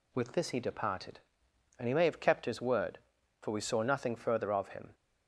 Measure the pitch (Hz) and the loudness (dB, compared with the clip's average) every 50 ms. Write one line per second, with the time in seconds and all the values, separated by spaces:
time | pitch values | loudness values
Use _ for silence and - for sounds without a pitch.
0 | _ _ _ 127 120 - - 180 165 - - 123 110 104 - - - 104 95 92 | _ _ _ -2 -2 0 0 -2 -2 0 -4 -2 -2 -2 -4 -2 -2 -2 -2 -4
1 | - - - - _ _ _ _ _ _ _ _ _ _ _ - 123 117 131 160 | -8 -12 -16 -18 _ _ _ _ _ _ _ _ _ _ _ -4 -2 0 2 4
2 | 170 - - - - 175 156 - - 127 113 - 120 123 123 107 87 82 - - | 4 2 2 4 4 4 4 4 0 -6 -4 -2 0 2 2 2 0 -2 -6 -12
3 | _ _ _ _ _ _ _ _ - 127 107 107 - - 127 113 110 127 139 135 | _ _ _ _ _ _ _ _ -6 -4 -4 -2 -2 0 0 0 2 2 0 0
4 | - 127 117 - - 123 117 110 110 98 104 98 95 - - - - - - _ | 0 -4 -4 -2 0 0 0 2 2 0 0 0 -2 -4 -10 -14 -14 -14 -20 _
5 | _ _ _ _ _ | _ _ _ _ _